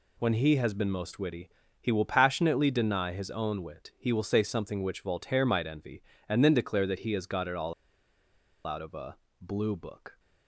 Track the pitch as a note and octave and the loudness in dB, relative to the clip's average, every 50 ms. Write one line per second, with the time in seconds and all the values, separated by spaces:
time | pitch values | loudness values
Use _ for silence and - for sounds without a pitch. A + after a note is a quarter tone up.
0 | _ _ _ - B2 A#2 A2 A2+ C3 D3+ D3+ C3+ B2 A2 G2+ G2+ G#2 G2 F#2+ F#2 | _ _ _ -2 0 2 2 4 4 4 4 4 2 0 0 0 -2 -2 -2 -2
1 | F2 - - - G2 F2 E2+ E2+ F2 _ _ _ _ _ _ _ _ B2+ A2+ G#2+ | -4 -8 -6 -6 -6 -6 -6 -8 -12 _ _ _ _ _ _ _ _ 0 2 2
2 | G#2+ - - C3 C3 C#3 - - E3+ E3 C#3 C3 D3 C#3+ B2+ B2 A2 G#2+ G2+ F#2+ | 2 4 6 6 6 6 4 2 2 2 2 2 2 2 2 2 0 2 0 0
3 | F2+ F2+ F2+ F#2+ G2 - B1+ A2 A2 G#2+ G#2 G2 E2+ D#2+ D2+ - _ - _ _ | -2 -4 -4 -6 -8 -6 -6 -4 -2 -2 -2 -4 -6 -8 -12 -14 _ -20 _ _
4 | - B2+ A#2 A2 A2 - - A2+ G#2 - - A#2 G#2 - A2 G2 F#2+ F#2+ F2+ - | -2 0 0 0 0 4 4 2 4 2 -2 -4 -2 -2 -4 -2 -2 -4 -4 -4
5 | _ F#2+ F2 E2+ - - C3 C3 C3+ B2+ G2+ F2+ E2 D#2+ D#2+ D#2 - C2 C2+ - | _ -4 -4 -4 -4 -2 0 2 2 2 2 0 -2 -4 -10 -12 -14 -14 -16 -16
6 | _ - - _ _ - G#2+ A#2 C#3 D#3 D#3 B2 A2 - - G2+ G2 F#2+ F#2+ F2+ | _ -20 -20 _ _ -2 2 4 6 6 6 4 2 2 0 0 2 0 -2 -4
7 | G2 G#2+ G#2 F#2+ F#2 _ G2 F#2 F2+ F2+ F2+ F2 D#2+ E2 E2+ _ _ _ _ _ | -2 -2 -2 -2 -4 _ -4 -4 -4 -4 -4 -4 -4 -6 -6 _ _ _ _ _
8 | _ _ _ _ _ _ _ _ _ _ _ _ - D#2+ D2+ D#2 D#2+ D#2+ D#2+ D2+ | _ _ _ _ _ _ _ _ _ _ _ _ -8 -8 -6 -6 -8 -10 -10 -10
9 | C2 C2+ - _ _ _ _ _ F#2 - G2+ G2+ G#2+ G#2+ G#2 E2+ E2 D#2 - - | -12 -12 -14 _ _ _ _ _ -10 -6 -4 -2 -2 -2 -2 -4 -6 -14 -16 -16
10 | _ - - _ _ _ _ _ _ | _ -20 -20 _ _ _ _ _ _